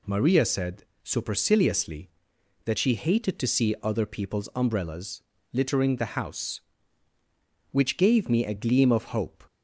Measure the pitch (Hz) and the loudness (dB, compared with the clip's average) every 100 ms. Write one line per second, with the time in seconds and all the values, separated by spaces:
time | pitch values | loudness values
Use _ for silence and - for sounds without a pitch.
0 | - 101 139 185 117 - 90 90 _ _ | -4 0 4 4 2 -2 -4 -6 _ _
1 | - 120 110 101 - 214 139 - - 80 | -4 -4 -2 -4 2 2 2 0 -6 -10
2 | - _ _ _ _ _ - 110 - 110 | -12 _ _ _ _ _ -4 -2 0 0
3 | 156 220 196 - 123 - 110 107 107 107 | 0 0 -2 -4 -4 0 0 0 -2 -2
4 | 107 - 98 104 101 123 123 107 85 80 | -4 -4 -4 -4 -4 -2 0 0 -2 -8
5 | 95 - _ _ _ 120 135 135 135 131 | -10 -14 _ _ _ -2 0 2 2 0
6 | 110 - 90 - - - _ _ _ _ | -2 -4 -6 -8 -10 -12 _ _ _ _
7 | _ _ _ _ _ _ _ 135 135 - | _ _ _ _ _ _ _ 0 0 4
8 | 196 240 147 117 113 101 113 127 131 117 | 4 4 4 2 2 -2 2 4 6 4
9 | - 117 85 _ - _ | 0 -4 -4 _ -20 _